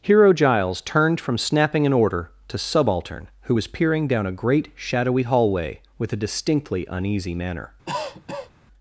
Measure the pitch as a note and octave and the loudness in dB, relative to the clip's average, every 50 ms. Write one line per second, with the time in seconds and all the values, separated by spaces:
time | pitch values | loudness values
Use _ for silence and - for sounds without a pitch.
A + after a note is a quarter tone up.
0 | - - G3+ G#3+ G#3 G3 F3+ D3+ D#3 C3+ A#2+ G#2+ F#2+ F2+ F2+ - - - - D#3 | 4 6 6 8 8 8 6 6 4 4 4 4 2 0 -2 -6 -8 -2 0 2
1 | D#3 D#3+ E3 E3 - - A#2+ A2 - - - D3+ D3+ D3+ - D#3 D3 C#3 C#3 B2 | 2 2 0 0 -2 -4 -2 -2 -2 0 2 2 2 2 2 0 2 2 4 2
2 | A2 F#2+ F#2 F2 F2 - _ _ _ - - G#2 - - - D#3 C#3+ A2 F#2+ F2 | 2 2 0 -4 -8 -8 _ _ _ -10 -10 -8 -8 0 0 2 2 2 0 -2
3 | - - D#2 - D#2+ - _ _ _ - B2 A2+ - - - - E3+ D#3+ D#3+ D#3 | -6 -8 -14 -14 -14 -18 _ _ _ -2 -2 -2 -2 -4 -4 -2 -2 0 0 -2
4 | D#3 C3+ B2+ A2 G2+ F#2+ F#2 F#2 - A#2 C#3 D3+ D3 - _ - - - - B2 | 0 0 0 -2 -2 -4 -6 -4 0 0 0 0 0 -4 _ -14 -8 -4 -2 -2
5 | B2 B2+ B2+ C3 B2 A#2 B2+ B2 A#2 G#2 G2 F2+ E2 C#2 - - _ _ _ - | 0 0 0 0 0 2 2 2 2 2 2 0 -2 -4 -8 -12 _ _ _ -8
6 | A#2+ G#2+ A#2+ G#2 G#2+ G2+ - - - - D#3 D3 D3 - G2+ F#2 E2+ - F#2 F2+ | -6 -6 -4 -4 -4 -6 -6 -4 -2 0 0 0 -2 -4 -6 -6 -6 -6 -6 -6
7 | F#2+ G2+ G#2 G2+ F2+ F#2+ E2+ F2 F2 F2+ F2 C#2+ A1 - _ _ _ - - - | -4 -2 -2 -4 -4 -6 -6 -6 -6 -6 -6 -8 -10 -14 _ _ _ -8 -8 -8
8 | D#5 C5+ - - _ - C#5 C#5+ B4+ - _ _ _ _ _ _ | -8 -8 -12 -16 _ -12 -12 -12 -12 -14 _ _ _ _ _ _